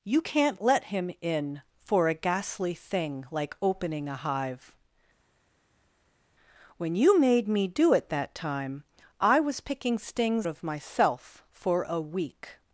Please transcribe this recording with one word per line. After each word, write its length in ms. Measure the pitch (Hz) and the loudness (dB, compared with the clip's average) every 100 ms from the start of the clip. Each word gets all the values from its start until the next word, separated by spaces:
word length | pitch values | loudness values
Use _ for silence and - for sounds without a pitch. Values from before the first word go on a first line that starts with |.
'You 180 | 196 285 | 0 -2
can't 400 | - 294 285 190 | 0 0 0 0
let 240 | 226 269 | 0 0
him 260 | - 196 180 - | 0 -4 -4 -6
in 400 | 170 160 143 143 _ _ | -4 -2 -4 -8 _ _
for 240 | - 202 160 | -2 2 2
a 80 | |
ghastly 580 | 160 180 180 - - 180 | 0 -2 -4 -6 -6 -6
thing 520 | 170 - 185 160 135 127 | -6 -6 -4 -4 -8 -8
like 260 | 156 147 - | -6 -6 -2
opening 460 | 196 185 170 151 143 | -2 -2 -4 -6 -6
a 80 | |
hive. 580 | 135 151 135 135 127 - _ _ _ _ _ _ _ _ _ _ _ _ _ _ _ _ _ _ _ - _ | -6 -4 -4 -4 -8 -16 _ _ _ _ _ _ _ _ _ _ _ _ _ _ _ _ _ _ _ -20 _
When 200 | 165 170 | -4 4
you 220 | 311 392 | 6 6
made 300 | 262 240 208 | 6 4 2
me 180 | 208 190 | 0 0
do 280 | 185 330 | 2 4
it 160 | 196 - | 4 2
that 240 | 147 135 | -4 -4
time 500 | - 156 139 135 139 - _ _ _ | -6 -6 -4 -6 -10 -14 _ _ _
I 180 | 202 277 | 2 4
was 220 | 294 - | 2 -6
picking 360 | - 269 247 233 | -8 -4 -2 -2
stings 500 | - - 226 226 190 | -4 -2 0 0 -2
of 160 | 151 | -6
myself 840 | 160 151 - - 180 123 - - _ | -8 -8 -8 2 2 2 -12 -20 _
for 340 | _ 190 175 - | _ -2 0 -2
a 140 | 165 | -6
week.' 560 | 151 180 151 _ - - _ | -4 -6 -6 _ -20 -20 _